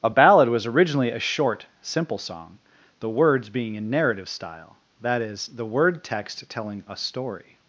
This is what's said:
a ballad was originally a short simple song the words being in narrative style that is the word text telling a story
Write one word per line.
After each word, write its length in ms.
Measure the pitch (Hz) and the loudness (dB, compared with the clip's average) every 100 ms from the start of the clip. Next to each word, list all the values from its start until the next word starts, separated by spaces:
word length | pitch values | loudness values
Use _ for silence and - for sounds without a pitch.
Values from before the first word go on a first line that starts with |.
a 60 | 113 | 2
ballad 400 | 131 156 196 123 | 6 8 8 6
was 180 | 117 110 | 2 0
originally 440 | 127 175 143 120 | 2 2 2 -2
a 100 | 117 | -2
short 460 | - - 135 104 - _ | -6 0 0 -2 -10 _
simple 360 | - 160 165 104 | -6 -4 -4 -6
song 400 | - 85 85 98 _ _ _ _ | -8 -14 -16 -20 _ _ _ _
the 80 | 113 | -4
words 400 | 113 160 135 104 | 2 4 4 -2
being 240 | 120 113 | -6 -4
in 160 | 107 107 | -6 -4
narrative 400 | 143 147 101 92 | 0 0 -2 -8
style 480 | - 90 80 80 _ _ _ | -12 -12 -14 -20 _ _ _
that 180 | 117 120 | -4 -2
is 300 | 110 101 - | -4 -8 -12
the 160 | 117 113 | -10 -4
word 360 | 123 175 165 | 0 0 0
text 440 | - 110 101 - - | -6 -8 -8 -14 -12
telling 360 | - 107 101 92 | -10 -8 -10 -12
a 80 | 95 | -10
story 640 | - 127 131 95 - _ | -10 -8 -8 -10 -16 _